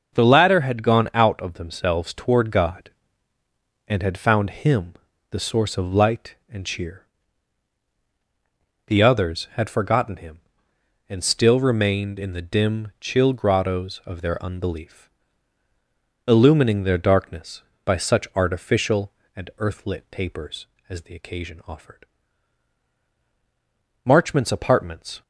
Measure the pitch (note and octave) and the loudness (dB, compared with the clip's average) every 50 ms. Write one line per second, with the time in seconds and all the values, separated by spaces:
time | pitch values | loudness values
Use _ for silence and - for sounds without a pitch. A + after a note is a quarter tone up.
0 | _ _ _ - A#2 A#2 C3 D3+ F3 F#3 F#3+ F3+ C#3 C3 B2 A2+ A2 A#2 A2+ A2+ | _ _ _ 4 6 6 8 6 6 6 4 2 0 -2 -6 -2 0 2 2 2
1 | A2+ - - A#2 A2+ G#2+ F#2+ - - F#2 E2+ - F2 E2 - - - F2+ E2+ E2+ | 2 0 2 4 4 4 2 0 -8 -12 -10 -10 -14 -12 -10 -4 -2 0 0 -2
2 | F2+ - - - - - B2 B2 A2+ A2+ G#2+ G2+ F2 E2 F2+ - _ - _ _ | -4 -6 -14 -8 -2 0 2 2 0 2 0 0 0 0 -4 -10 _ -20 _ _
3 | _ _ _ _ _ _ _ _ _ _ _ _ _ _ _ _ _ - G#2+ F#2+ | _ _ _ _ _ _ _ _ _ _ _ _ _ _ _ _ _ -4 -4 -2
4 | G2 G2 E2+ - - A#2 A2 G#2+ G2+ G2 - - - D3 C#3+ G#2+ E2+ F2 F2+ - | -2 -2 -4 0 2 2 2 2 2 -2 -8 -2 0 0 0 0 -2 -8 -16 -20
5 | _ _ _ _ _ _ - G2 - - - A2+ A2 G2+ - G2 F#2 F2+ F#2+ G2+ | _ _ _ _ _ _ -10 -8 -8 -2 -2 -2 -2 -2 -4 -6 -4 0 4 4
6 | G#2 A2 A#2 - _ - - _ _ _ - G2 F2+ - - - F2 E2 F#2 - | 4 4 2 -4 _ -20 -20 _ _ _ -14 -12 -10 -10 -8 -8 -10 -10 -12 -18
7 | _ _ _ _ _ _ _ _ _ _ _ _ _ _ _ _ _ _ _ _ | _ _ _ _ _ _ _ _ _ _ _ _ _ _ _ _ _ _ _ _
8 | _ _ _ _ _ _ _ _ _ _ _ _ _ _ _ _ _ _ G#2+ G2+ | _ _ _ _ _ _ _ _ _ _ _ _ _ _ _ _ _ _ 2 4
9 | G#2 A#2+ C3 A2 F#2 E2 D#2+ - - _ - - A2+ - - A2+ G2+ - A2+ B2 | 4 4 4 2 -2 -4 -4 -10 -14 _ -6 -6 -6 -4 -4 -6 -2 0 0 0
10 | A#2+ - F#2+ E2+ - D#2+ D#2+ E2+ _ _ _ _ _ _ _ _ _ _ _ _ | 0 -4 -10 -14 -14 -20 -20 -20 _ _ _ _ _ _ _ _ _ _ _ _
11 | _ _ G2+ F2+ - - - - A2+ A2+ A#2+ C3 C3 C3 A#2+ G#2+ G2+ G2+ G2 G2+ | _ _ -12 -8 -4 -4 0 4 4 4 4 4 2 0 0 2 0 0 0 -2
12 | G2+ G2+ G2+ G2 G2 G2 F2 F2+ F2 F2 - G#2+ G#2+ G#2+ A2 A2 A2 G#2 _ _ | -6 -8 -10 -10 -10 -10 -10 -10 -10 -2 0 0 0 0 -2 -4 -8 -12 _ _
13 | - - - B2+ B2+ C3+ C3 B2 - G#2 F#2+ F#2+ F#2+ F#2+ F#2 F#2 F#2 F#2 - - | -14 -2 0 2 2 2 0 0 0 2 2 2 2 0 -2 -4 -6 -8 -14 -16
14 | _ - F2+ E2+ E2+ E2+ E2+ - - F#2 F2+ F2+ F2+ F2+ E2 D#2 D#2 _ _ - | _ -12 -12 -6 -4 -4 -4 -4 -6 -10 -8 -4 -4 -6 -6 -6 -12 _ _ -20
15 | _ _ _ _ _ _ _ _ _ _ _ _ _ _ _ _ _ _ _ _ | _ _ _ _ _ _ _ _ _ _ _ _ _ _ _ _ _ _ _ _
16 | _ _ _ _ _ - A#2 A2+ A#2 C#3+ D#3+ D3+ C3+ A2+ G#2 G2+ F#2+ F#2+ F2+ F2 | _ _ _ _ _ 4 4 6 8 6 6 6 2 2 0 0 0 0 -2 0
17 | - G2+ F#2+ F#2+ - _ - E2 - - - - _ _ _ _ _ - F#2+ F2 | 2 4 2 2 2 _ -16 -16 -16 -16 -20 -20 _ _ _ _ _ -4 -2 -2
18 | - - A#2+ G#2+ - - _ G2 F#2 F2 F2+ F2 - - B2 A2 - - A2 G2+ | 0 0 0 0 -2 -4 _ -2 -2 -2 -2 -8 -2 -2 -2 -2 0 -2 -2 -2
19 | G2+ G2+ _ _ _ _ _ G2+ F#2 - _ _ A2 G#2+ G2 - _ G#2 F#2 - | -4 -6 _ _ _ _ _ -16 -16 -16 _ _ -6 -6 -6 -6 _ -8 -8 -8
20 | _ _ - - F#2+ E2+ _ - D2+ - - - - _ _ _ _ _ F#2+ E2+ | _ _ -10 -8 -8 -8 _ -10 -12 -12 -14 -16 -18 _ _ _ _ _ -14 -14
21 | - - F2 E2+ - - F#2 F2 E2+ E2 D#2+ E2 - - E2 - _ - - _ | -14 -16 -20 -20 -14 -12 -10 -10 -10 -12 -14 -18 -16 -16 -16 -16 _ -20 -20 _
22 | - _ _ _ _ _ _ _ _ _ _ _ _ _ _ _ _ _ _ _ | -20 _ _ _ _ _ _ _ _ _ _ _ _ _ _ _ _ _ _ _
23 | _ _ _ _ _ _ _ _ _ _ _ _ _ _ _ _ _ _ _ _ | _ _ _ _ _ _ _ _ _ _ _ _ _ _ _ _ _ _ _ _
24 | _ B2 C3+ E3+ E3+ - - D3 A#2 - - - - - C3 - - E2+ E2 - | _ 4 4 4 4 2 -2 -2 -2 -2 -4 -4 2 2 2 2 2 -6 -14 -14
25 | _ - - - _ | _ -18 -18 -18 _